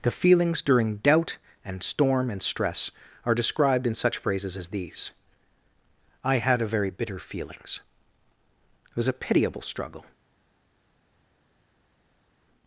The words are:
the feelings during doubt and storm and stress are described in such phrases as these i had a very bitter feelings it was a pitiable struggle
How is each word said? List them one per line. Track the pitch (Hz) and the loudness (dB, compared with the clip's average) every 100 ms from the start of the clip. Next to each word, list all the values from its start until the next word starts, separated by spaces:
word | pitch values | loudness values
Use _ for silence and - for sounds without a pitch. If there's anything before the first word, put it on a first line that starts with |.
the | 127 | -2
feelings | - 180 180 170 165 | 2 6 6 4 0
during | - 123 110 104 | 4 4 4 2
doubt | 143 160 165 - _ _ | 4 4 2 -10 _ _
and | 101 92 | -10 -6
storm | - - 135 131 127 | -4 0 2 2 0
and | 98 | -2
stress | - - 98 - - - - - | -4 -2 -2 -2 -8 -10 -20 -8
are | 120 | 0
described | 113 117 - 139 127 | 2 2 2 2 2
in | 123 | 0
such | 110 117 - | 0 -2 -2
phrases | 110 98 95 92 | -2 -2 -4 -6
as | 85 | -6
these | 101 85 - - _ _ _ _ _ _ _ _ _ _ _ | -6 -6 -6 -8 _ _ _ _ _ _ _ _ _ _ _
i | 135 131 | -2 0
had | 127 120 | 2 0
a | |
very | 110 107 98 | 0 0 -2
bitter | 92 - 92 | -4 -6 -6
feelings | - 90 73 - - - - _ _ _ _ _ _ _ _ _ _ | -8 -8 -8 -10 -10 -10 -10 _ _ _ _ _ _ _ _ _ _
it | - | -2
was | 117 | -2
a | |
pitiable | - - 175 101 - | -2 0 2 2 -2
struggle | - - - - - _ _ _ _ _ _ _ _ _ _ _ _ _ _ _ _ _ _ _ _ _ _ _ _ _ | -8 -8 -8 -12 -18 _ _ _ _ _ _ _ _ _ _ _ _ _ _ _ _ _ _ _ _ _ _ _ _ _